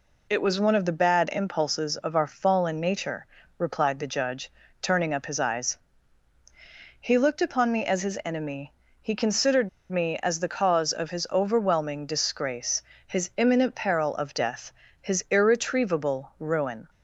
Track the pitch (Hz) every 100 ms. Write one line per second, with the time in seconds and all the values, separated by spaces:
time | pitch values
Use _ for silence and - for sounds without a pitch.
0 | _ _ _ 208 196 190 214 214 175 160
1 | 175 175 160 - 196 - 151 - 151 139
2 | 165 160 147 - 190 190 170 160 170 196
3 | - 104 - - _ _ 170 - 147 139
4 | 143 143 127 131 - _ - _ - 180
5 | 165 143 - 139 127 117 127 - _ _
6 | _ _ _ _ _ _ - - - _
7 | - 247 285 294 349 254 240 226 - 190
8 | 196 190 - 160 151 139 143 _ _ _
9 | - 214 220 208 277 262 202 _ _ 180
10 | 165 160 180 175 175 - 196 170 156 -
11 | 160 175 - 185 196 233 196 165 151 147
12 | 143 151 - - 139 120 - - _ -
13 | _ 190 180 - 240 247 254 - 202 165
14 | 151 - 143 - 117 - - _ - _
15 | - 185 - 196 214 233 - 254 226 160
16 | 143 131 135 _ 156 160 135 113 - _